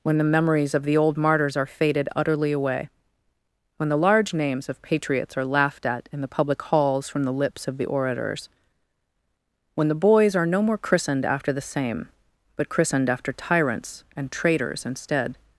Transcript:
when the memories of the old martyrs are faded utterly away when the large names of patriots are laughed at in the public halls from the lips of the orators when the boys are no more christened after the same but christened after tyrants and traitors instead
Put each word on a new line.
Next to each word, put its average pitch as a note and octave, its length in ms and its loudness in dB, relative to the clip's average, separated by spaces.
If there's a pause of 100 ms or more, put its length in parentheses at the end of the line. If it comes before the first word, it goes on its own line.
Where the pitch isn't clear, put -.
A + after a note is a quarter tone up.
when D#3 140 2
the D3+ 60 2
memories D#3 500 2
of C#3+ 140 0
the D3 100 2
old D3+ 220 2
martyrs D3+ 380 2
are C3+ 100 -2
faded D3 500 0
utterly D3+ 360 0
away C#3 360 -2 (880)
when D#3 140 -2
the D3 80 2
large G3+ 340 4
names C#3 380 -2
of C3+ 100 -8
patriots - 560 -2
are C3+ 80 -2
laughed C#3 400 0
at B2 260 -4
in C#3+ 120 -8
the C3+ 120 -8
public C#3+ 280 0
halls C#3 480 2
from C#3+ 160 -2
the C3 80 -2
lips - 340 -4
of C3 80 -6
the C3+ 80 -4
orators B2 640 -4 (1300)
when D#3 160 0
the D#3 120 0
boys G#3+ 340 6
are E3+ 100 2
no F3+ 160 2
more G#3+ 160 0
christened C#3 480 0
after C#3 260 -2
the C3+ 80 -4
same B2+ 480 -6 (480)
but - 140 -4
christened C3+ 400 0
after B2+ 240 -4
tyrants - 720 -2 (100)
and C#3 160 -8
traitors D#3 540 -2
instead B2+ 520 -4 (220)